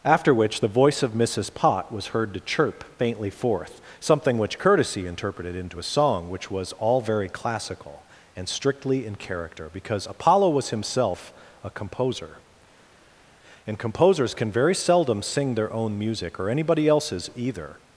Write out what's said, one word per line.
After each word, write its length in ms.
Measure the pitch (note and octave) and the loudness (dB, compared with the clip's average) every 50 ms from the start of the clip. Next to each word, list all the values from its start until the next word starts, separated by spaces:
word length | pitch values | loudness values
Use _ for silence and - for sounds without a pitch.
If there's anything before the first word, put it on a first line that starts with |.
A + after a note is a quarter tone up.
| - | 6
After 300 | C#3 D#3 E3 - D#3+ C3 | 6 4 6 6 4 6
which, 280 | A2+ G#2+ G#2+ - - | 6 4 2 2 0
the 60 | - | -2
voice 360 | G#2+ G2 B2 C3+ D3 D3 - C#3+ | 2 4 6 6 6 6 2 -2
of 100 | B2 A2 | 0 2
Missus 380 | A2+ A#2 - - - G2 - | 0 0 2 0 -4 -6 -6
Pott 400 | - - - D#3 A2 F#2+ F2+ - | -2 2 2 4 4 2 -2 -6
was 160 | A2+ G2+ F#2+ | -8 -10 -8
heard 260 | - - A2+ A2+ G#2 F#2+ | -4 -2 -2 -2 -2 -6
to 60 | F#2+ | -10
chirp 580 | - - - - D3+ A2 - - - - - | -6 -4 0 0 0 0 -2 -8 -18 -20 -4
faintly 320 | - B2+ A#2 A#2 G#2 G#2+ G2+ | -2 -2 -2 -2 -4 -6 -6
forth, 500 | - - - B2 G#2+ E2 F2+ - - - - - - - | -6 -2 -2 0 0 -2 -4 -10 -16 -20 -20 -20 -20 -10
something 400 | - - D#3+ C#3+ - C#3 A#2+ A2+ | 2 2 2 4 4 2 2 2
which 180 | G#2+ G2+ - | 0 -2 -2
courtesy 480 | - - F#3 G3+ F3 B2 - - G#2 F#2 | 0 4 4 4 4 2 0 -2 -6 -6
interpreted 500 | F2+ F2 - - G2+ G2 - E2+ F2+ F2 | -8 -8 -6 -6 -8 -6 -6 -10 -8 -8
into 240 | F#2 F2+ F2 - | -8 -8 -10 -10
a 60 | E2+ E2+ | -10 -10
song, 460 | - - D3 D3 C#3+ A2 F2+ E2+ F2 | -2 0 2 2 2 0 -2 -4 -8
which 200 | F#2 F#2 - - | -8 -10 -8 -6
was 220 | G2 F#2+ F#2 - - | -6 -6 -6 -6 -8
all 280 | - A2 A2 B2 C3 | -4 0 0 0 0
very 260 | A2 A2 G#2+ G#2+ G2 | 0 0 0 0 -2
classical, 800 | F2+ - - - A#2+ A2+ G#2+ - - F2+ - - D2 C#2+ - - - - - - _ _ | -4 -8 -6 -6 -4 -4 -4 -6 -8 -12 -12 -12 -18 -18 -20 -20 -20 -20 -20 -20 _ _
and 140 | F#2 F2+ | -12 -10
strictly 580 | - - - - C#3 C#3 - - C3+ C3 C3+ A#2+ | -8 -8 -2 -2 -2 -2 -2 -2 -2 -2 -2 -2
in 120 | A2 G2+ | -6 -10
character, 520 | - - - F#2 F2 E2+ E2 - - D#2+ D#2 E2+ | -12 -8 -6 -6 -6 -6 -8 -12 -14 -16 -12 -12
because 340 | G2 - - A2 G2+ - | -12 -4 -4 -4 -4 -4
Apollo 460 | - - - - D#3+ F3+ G3+ G3+ F3+ | -8 -12 0 4 6 6 6 6 4
was 180 | D3+ C#3 B2+ - | 2 0 0 -2
himself 640 | C3 A2 G#2 - - B2+ B2 G2 F2+ - - - - - - - - - - | -6 -6 -6 -2 0 0 0 0 -2 -6 -10 -20 -20 -20 -20 -20 -20 -14 -14
a 80 | G2 | -12
composer, 720 | - - G#2+ F#2+ - - B2 C3 A2+ - E2 D#2 D2+ - - _ _ _ _ _ _ _ - _ _ _ _ _ _ _ _ _ - _ _ - - - _ | -10 -10 -12 -10 -4 -4 -2 -2 -2 -6 -10 -14 -18 -20 -20 _ _ _ _ _ _ _ -20 _ _ _ _ _ _ _ _ _ -20 _ _ -20 -20 -14 _
and 140 | - G#2+ - | -10 -8 -6
composers 540 | - A#2 G#2 - D#3+ F#3+ F#3+ D#3 B2+ A2 - | -6 -6 2 6 6 6 6 4 0 -2 0
can 180 | - A#2+ A2 | -2 -4 0
very 240 | F#2+ A#2 C3+ E3 F#3+ | 2 2 2 4 2
seldom 460 | - - - F3 F3+ E3 B2+ G#2+ G2+ | 2 4 4 4 4 4 2 0 -2
sing 320 | G2+ - - D3 C#3 C3+ A#2+ | -2 -2 -2 -2 0 0 0
their 180 | A2 G#2+ G#2+ | -2 -2 -2
own 260 | G#2 A2+ A2+ A2 G#2 | -2 -4 -2 -2 -2
music 400 | G2+ G#2 A2 A2+ - F#2 E2 - | -2 -2 -4 -4 -4 -6 -8 -6
or 120 | - F#2 G2+ | -4 -4 -2
anybody 380 | A#2+ D3+ D#3+ D#3+ E3 D#3 D3+ | -2 0 0 2 2 4 4
else's, 420 | D3+ D3+ D3+ D3 - - F2+ E2+ - - | 4 4 4 2 -2 -6 -6 -6 -10 -8
either. 460 | B2+ A#2+ B2+ A2 F2+ D#2 C#2 D2+ - _ _ _ | -6 -6 -6 -6 -6 -12 -12 -16 -20 _ _ _